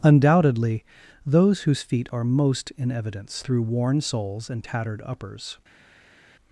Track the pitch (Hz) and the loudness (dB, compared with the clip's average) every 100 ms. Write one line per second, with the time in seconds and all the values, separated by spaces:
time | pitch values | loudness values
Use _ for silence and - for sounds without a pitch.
0 | 156 147 139 175 151 117 117 110 _ - | 8 8 6 6 4 2 -2 -4 _ -20
1 | - _ 147 160 196 196 - 135 - 123 | -20 _ 2 4 4 2 0 -2 -2 -4
2 | 120 120 117 131 143 127 - - 123 120 | -4 -4 0 2 2 0 -8 -6 -4 -4
3 | 107 101 - - - 123 113 120 123 143 | -8 -10 -14 -14 -4 -2 0 -2 0 0
4 | - 117 101 104 110 120 - 117 113 104 | -2 -6 -6 -10 -10 -12 -8 -8 -6 -10
5 | 113 127 98 104 - - _ _ _ _ | -10 -12 -12 -14 -16 -18 _ _ _ _
6 | _ _ _ _ _ | _ _ _ _ _